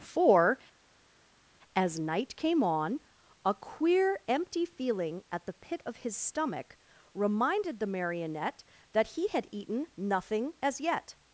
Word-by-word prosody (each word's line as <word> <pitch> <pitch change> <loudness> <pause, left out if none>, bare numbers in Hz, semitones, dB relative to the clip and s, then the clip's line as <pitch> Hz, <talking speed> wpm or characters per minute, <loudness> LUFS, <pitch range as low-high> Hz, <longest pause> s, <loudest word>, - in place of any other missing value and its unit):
For, 225 - +7 1.2
as 185 -4 +2
night 160 +10 -2
came 320 -1 +3
on, 165 - +1 0.5
a - - +5
queer, 375 +5 +2
empty 340 +7 +1
feeling 195 - -3
at 175 0 -6
the 190 - -7
pit 340 0 -8
of 230 - -7
his 235 -5 -5
stomach 310 +6 -3 0.4
reminded 240 - +1
the 215 - -1
Marionette 170 -5 -3 0.3
that 220 0 +4
he 335 - -1
had - - -2
eaten 215 +8 -4
nothing 200 - -1
as 280 0 +1
yet. 335 +3 -1
220 Hz, 130 wpm, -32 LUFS, -, 1.2 s, For